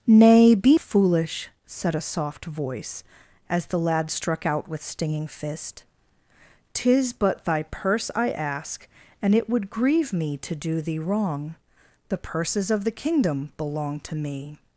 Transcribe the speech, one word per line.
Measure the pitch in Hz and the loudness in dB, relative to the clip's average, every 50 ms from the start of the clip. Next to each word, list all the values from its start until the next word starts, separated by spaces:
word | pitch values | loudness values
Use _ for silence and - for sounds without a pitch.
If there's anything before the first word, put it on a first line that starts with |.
| _ | _
"Nay, | - 220 220 226 226 226 233 233 233 233 | 8 8 10 10 10 10 10 10 8 8
be | 196 - 262 302 330 | 6 6 6 6 6
foolish," | - - - 202 202 180 175 165 165 160 - - - - _ _ _ | 4 2 2 4 4 4 4 2 0 -2 -6 -12 -12 -14 _ _ _
said | - - - - 175 160 | -20 -14 -4 -4 -2 -2
a | 147 | -2
soft | - - - - 151 147 143 - - | -6 -6 -6 -6 -6 -6 -8 -12 -14
voice, | 170 151 156 147 131 131 107 - - - - - _ - - - _ _ _ _ _ | -12 -8 -6 -6 -6 -6 -8 -10 -12 -16 -16 -20 _ -20 -20 -20 _ _ _ _ _
as | 175 175 170 | -4 -4 -2
the | - - 170 | -2 -2 -2
lad | 165 165 160 160 160 160 | 0 0 0 0 -2 -4
struck | - - - 175 160 - - | -6 -6 -4 -4 -4 -2 -2
out | 165 151 151 - | -2 -2 -2 -4
with | - 160 151 - | -6 -10 -10 -10
stinging | - - - 165 151 156 151 156 | -12 -8 -6 -4 -4 -4 -4 -6
fist; | 151 - - - 151 151 - - - - - - _ _ _ _ _ _ _ _ _ _ _ - _ _ _ _ _ _ | -8 -10 -10 -8 -8 -8 -10 -12 -16 -16 -18 -20 _ _ _ _ _ _ _ _ _ _ _ -20 _ _ _ _ _ _
"'tis | - - 247 247 269 262 247 | -2 2 2 4 4 2 -2
but | 240 _ 202 196 - - _ | -2 _ 0 0 0 -2 _
thy | 190 160 156 156 | -2 -2 -2 -4
purse | _ - - - 190 202 233 - - - | _ -12 -6 -2 -2 -2 -2 -4 -6 -4
I | - 240 240 | -2 -2 -2
ask, | - - 156 147 143 139 - - - - - _ _ - - _ _ _ | -2 -4 -4 -6 -6 -8 -10 -12 -14 -16 -16 _ _ -20 -20 _ _ _
and | - 196 208 | 0 2 2
it | 226 - - | 2 2 0
would | 233 240 202 196 | -2 -2 -4 -4
grieve | - 220 240 269 302 330 302 247 196 | -4 -2 0 2 2 0 0 -2 -2
me | 170 160 147 143 | -4 -2 -4 -6
to | 143 - - 165 | -8 -6 -8 -8
do | 147 147 165 160 165 | -6 -4 -4 -4 -4
thee | 151 165 160 156 | -4 -4 -6 -6
wrong. | 156 175 202 220 214 180 147 139 147 156 160 _ _ _ _ _ _ _ _ _ _ _ | -4 -4 -2 -2 -2 -2 -4 -6 -6 -10 -12 _ _ _ _ _ _ _ _ _ _ _
The | 196 - | -8 -8
purses | - - - 160 170 - - 214 190 185 | -6 -6 -4 -4 -4 -2 -2 -4 0 0
of | 220 208 196 | -2 0 0
the | 226 | -4
kingdom | 214 - - 302 339 302 233 170 143 139 139 143 _ | -6 -4 -4 0 2 2 2 2 0 -2 -6 -8 _
belong | - 156 147 147 151 147 143 143 147 | -8 -6 -4 -4 -4 -4 -6 -6 -8
to | - - 160 | -8 -8 -6
me." | 151 147 143 143 139 139 147 151 _ _ _ _ | -6 -6 -6 -6 -8 -10 -14 -16 _ _ _ _